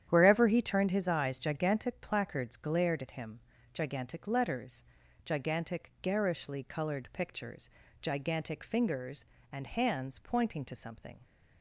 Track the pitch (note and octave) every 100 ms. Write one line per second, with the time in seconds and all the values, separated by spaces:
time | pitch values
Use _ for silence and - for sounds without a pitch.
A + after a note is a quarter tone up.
0 | - E3+ F#3 G#3 A#3 A#3 - G3 G3 G3
1 | F#3 E3 C3 B2+ D#3 C#3+ F3+ A3 B3 -
2 | - G#3 G3 C#3+ A#2 - D3+ E3 F3 D#3
3 | C3 - A2 A2+ - - - - D3+ C3+
4 | B2 - - A#3+ A#3 B2+ A2+ - - -
5 | - - - D3+ D3 D#3+ E3 F3 - _
6 | F#3 G#3 G3+ E3 - C#3+ B2+ - D#3 C#3
7 | B2 - F3+ - A#2 - - - - -
8 | - C#3+ C#3 D#3+ - D#3 - A3+ A3+ C3+
9 | B2+ C#3+ - - - C#3 C3+ - B3 C#3+
10 | C3 - - A#3+ A#3 D#3 C3 B2 - A2+
11 | - - - _ _ -